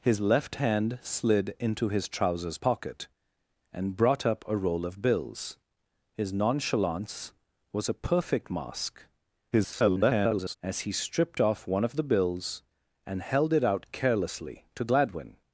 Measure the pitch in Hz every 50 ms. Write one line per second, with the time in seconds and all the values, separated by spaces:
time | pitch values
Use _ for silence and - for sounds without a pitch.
0 | _ 127 110 101 101 101 113 143 - - - - 143 117 107 107 107 113 123 120
1 | - - - - - 113 107 101 98 98 - _ 117 113 107 - 117 101 101 101
2 | 90 - - - 104 90 87 87 87 85 80 - - 131 120 - - - - -
3 | - _ _ _ _ _ _ _ _ _ _ _ _ _ - 87 95 98 95 95
4 | 113 120 139 - - 123 110 - - - 107 104 95 90 85 85 85 87 92 98
5 | 101 127 113 87 69 58 52 - - - - _ _ _ _ _ _ _ _ _
6 | _ _ _ - 107 95 95 98 104 113 131 147 - - - 113 98 87 82 87
7 | 107 - - - - - _ _ _ _ _ _ _ _ - 104 104 - - _
8 | - - 175 180 170 - - 117 - - 92 85 67 58 - - - - _ -
9 | - _ _ _ _ _ _ _ _ _ - 110 98 - - - 120 104 92 95
10 | 101 123 127 104 101 - 107 98 92 92 - _ - 95 98 - - 104 95 -
11 | - - - - 165 165 - - 117 107 110 - - - 92 98 113 120 135 147
12 | 151 139 120 98 92 90 90 90 - - - - _ _ _ _ _ _ _ _
13 | _ - 98 92 90 - 131 139 156 160 160 156 127 110 98 95 - _ - -
14 | - 131 117 107 90 82 - - 82 69 60 - _ _ _ - 120 113 123 139
15 | 139 113 92 80 67 55 52 _ _ _